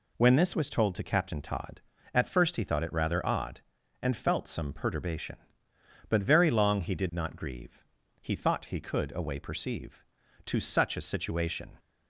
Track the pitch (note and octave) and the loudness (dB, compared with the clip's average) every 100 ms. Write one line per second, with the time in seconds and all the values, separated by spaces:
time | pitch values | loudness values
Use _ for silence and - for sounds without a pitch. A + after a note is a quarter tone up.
0 | _ _ A#2+ C3 F3+ - C#3+ - G#2+ F#2 | _ _ 6 6 4 0 -2 0 0 -2
1 | F#2+ G2 - D2+ - C2 - - _ _ | 0 0 0 -8 -4 -6 -6 -14 _ _
2 | - B2+ - F3+ E3+ - - D2 D#2 E2 | -2 0 2 2 2 0 0 0 0 0
3 | D#2 E2+ - G#2+ A#1 - _ _ _ _ | 2 0 0 -2 -4 -10 _ _ _ _
4 | B2+ A#2+ - F3 - - D2 C2+ A#2 D#2+ | -4 0 0 -2 -2 -4 -4 -4 -4 -2
5 | E2+ D#2+ - - _ _ _ _ _ - | -4 -6 -8 -12 _ _ _ _ _ -20
6 | - A2 G2 D#3 F3 A#2 G#2 G#2 F2 E2+ | 0 0 6 6 6 4 4 4 0 0
7 | F#2 E2+ E2 - D2+ B1 A#1 - _ _ | 0 0 -4 -4 -8 -8 -12 -18 _ _
8 | _ _ - G2+ D#3+ E3 - D#2+ - A#2+ | _ _ -4 0 0 -2 -4 -6 -2 -4
9 | C#2+ - D2+ C#2+ - D#2+ C3 A#2+ - - | -2 -4 -4 -4 -6 -6 -4 -6 -8 -16
10 | _ _ _ _ - A#2 - - B2 - | _ _ _ _ -2 0 2 2 0 0
11 | - F#2 - E2+ E2 - - - _ _ | -2 -2 -2 -2 -2 -4 -10 -18 _ _